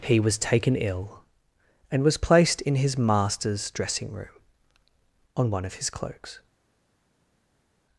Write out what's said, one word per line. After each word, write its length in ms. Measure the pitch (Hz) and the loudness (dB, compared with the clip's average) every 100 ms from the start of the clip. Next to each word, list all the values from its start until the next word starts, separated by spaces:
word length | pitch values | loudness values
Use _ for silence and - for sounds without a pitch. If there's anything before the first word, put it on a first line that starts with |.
He 160 | - 117 | 4 2
was 180 | 110 - | 4 0
taken 380 | - 117 - | 0 2 2
ill, 460 | 127 107 92 98 - _ _ _ _ _ _ _ | 0 -2 -4 -8 -14 _ _ _ _ _ _ _
and 120 | 156 | 2
was 140 | 143 - | 2 0
placed 460 | - 170 165 - | 4 6 6 0
in 140 | - 135 | -2 0
his 200 | 139 131 | 0 0
master's 720 | 113 104 101 - 110 101 - | 2 2 2 -2 -4 -4 -6
dressing 420 | - 95 - 107 | -6 -6 -6 -8
room 160 | 101 98 - _ _ _ _ _ _ _ _ _ - | -12 -14 -20 _ _ _ _ _ _ _ _ _ -2
on 140 | 120 | 0
one 140 | 98 | 0
of 100 | 95 | -4
his 160 | - - | -8 -10
cloaks. 500 | - - - - - _ _ _ _ _ _ _ _ _ _ _ _ _ _ _ | -8 -10 -10 -18 -20 _ _ _ _ _ _ _ _ _ _ _ _ _ _ _